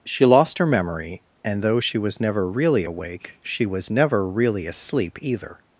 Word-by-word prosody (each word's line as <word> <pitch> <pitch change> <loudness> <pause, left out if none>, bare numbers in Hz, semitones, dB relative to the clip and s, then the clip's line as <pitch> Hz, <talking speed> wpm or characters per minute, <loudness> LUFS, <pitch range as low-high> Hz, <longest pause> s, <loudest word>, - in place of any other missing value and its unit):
She 135 - +2
lost 130 +5 +6
her 180 - +2
memory, 85 - -2 0.2
and 100 -2 -3
though 110 +2 +2
she 115 -1 0
was 105 0 -3
never 105 -4 -1
really 145 - +1
awake, 85 +1 -10
she 120 - -2
was 95 -1 -4
never 115 -6 +2
really 105 -3 -1
asleep 85 - -1
either. 125 - -7
105 Hz, 175 wpm, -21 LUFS, 90-120 Hz, 0.2 s, lost